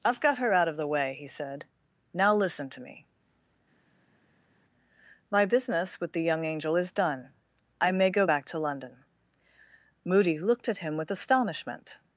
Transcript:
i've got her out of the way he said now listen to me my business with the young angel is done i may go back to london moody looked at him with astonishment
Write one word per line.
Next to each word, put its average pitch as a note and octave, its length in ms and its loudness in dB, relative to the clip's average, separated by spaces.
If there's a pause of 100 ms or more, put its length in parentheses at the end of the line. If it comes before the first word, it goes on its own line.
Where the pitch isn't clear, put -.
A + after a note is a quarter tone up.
i've B3 160 2
got C#4+ 200 2
her B3 120 2
out F3+ 160 4
of D#3 100 -4
the D3+ 100 -2
way C#3+ 260 0
he C#3 140 -12
said C#3 360 -8 (480)
now G3 220 4
listen F3+ 380 0
to C3 100 -14
me - 240 -18 (2250)
my G3+ 160 4
business F#3+ 520 0
with E3+ 140 -4
the E3 100 -2
young E3 220 0
angel D#3+ 320 -2
is F3+ 160 0
done C#3+ 400 -2 (480)
i F3+ 120 2
may F#3+ 180 2
go G3 160 2
back D3+ 220 0
to E3 140 -6
london C#3 440 -8 (1000)
moody F3 360 2
looked A3+ 280 0
at G#3 140 -4
him D#3 160 -4
with D#3 140 -4
astonishment - 880 -2 (160)